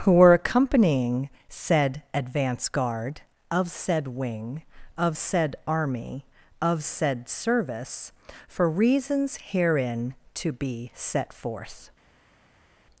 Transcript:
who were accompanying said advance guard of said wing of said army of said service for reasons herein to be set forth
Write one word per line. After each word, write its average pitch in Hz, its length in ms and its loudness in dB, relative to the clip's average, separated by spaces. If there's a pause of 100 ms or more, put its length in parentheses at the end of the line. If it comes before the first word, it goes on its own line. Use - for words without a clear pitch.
who 190 120 4
were 175 200 10
accompanying 151 960 2 (200)
said 143 540 0 (100)
advance 131 560 -2
guard 123 540 -4 (280)
of 175 180 0
said 160 380 -2
wing 123 560 -6 (340)
of 170 220 -2
said 160 400 -2 (100)
army 135 580 -4 (360)
of 165 240 0
said 131 440 -2
service 139 840 -4 (360)
for 170 220 0
reasons 262 680 0 (140)
herein 127 600 0 (200)
to - 180 -4
be 123 420 -6
set - 380 -4
forth - 580 -10 (1120)